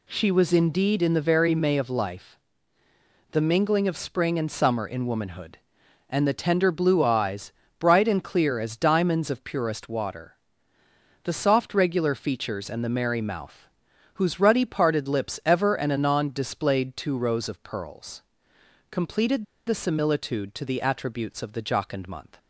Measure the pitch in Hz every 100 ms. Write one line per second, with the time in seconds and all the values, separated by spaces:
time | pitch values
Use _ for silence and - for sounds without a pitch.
0 | _ - 208 180 175 175 165 156 196 208
1 | 170 165 147 160 165 160 151 143 127 123
2 | 98 92 - _ _ _ _ _ _ _
3 | _ _ _ 156 156 180 202 208 202 160
4 | - - 170 170 156 - 143 120 101 127
5 | 120 113 98 85 82 - _ _ _ _
6 | _ 135 143 135 175 175 190 160 180 185
7 | 127 110 101 101 - _ _ _ 170 180
8 | 214 196 - 180 151 120 113 - 160 160
9 | 175 165 151 135 - 143 113 107 - 113
10 | 101 87 85 _ _ _ _ _ _ _
11 | _ _ - 170 202 220 - 202 180 170
12 | 156 131 - 131 - 101 98 113 117 123
13 | 120 120 107 87 71 - _ _ _ _
14 | _ - 185 - 202 240 247 - 165 156
15 | 135 139 - - - 170 202 208 147 139
16 | 143 143 147 131 131 - 151 135 131 -
17 | 151 131 120 117 113 98 - 104 80 -
18 | - - _ _ _ _ _ _ _ -
19 | 170 - 226 262 208 _ - 214 - 156
20 | 151 147 - 113 101 - 131 131 131 135
21 | 131 120 110 - 110 113 107 113 98 98
22 | 92 80 - -